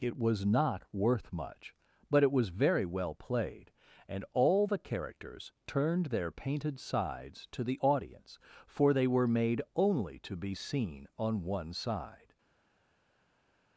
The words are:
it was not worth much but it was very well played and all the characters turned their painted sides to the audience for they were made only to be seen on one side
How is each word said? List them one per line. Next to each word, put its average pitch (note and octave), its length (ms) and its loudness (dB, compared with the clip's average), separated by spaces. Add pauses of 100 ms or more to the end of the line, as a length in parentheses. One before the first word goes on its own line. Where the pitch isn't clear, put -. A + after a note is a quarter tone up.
it A#2+ 160 -2
was A2+ 300 2
not A#2 440 2
worth A2 400 0
much - 440 -8 (340)
but C#3+ 140 6
it C3+ 80 4
was B2 180 2
very A#2 380 0
well F2 260 -2
played G#2+ 580 -4 (380)
and G2 240 -6
all F3+ 340 4
the G3 140 -2
characters - 760 -8 (140)
turned D#3+ 400 0
their G2 240 -2
painted C#3 480 -6
sides C#2 720 -6
to - 140 -6
the C3 160 -2
audience - 580 -2 (280)
for C#3+ 260 4
they C3 160 4
were B2 200 4
made A#2 340 2 (120)
only C3 440 2
to - 180 -8
be G2 180 -4
seen F2 540 -4 (100)
on A2 280 -2
one F2 260 -4
side - 640 -8 (1400)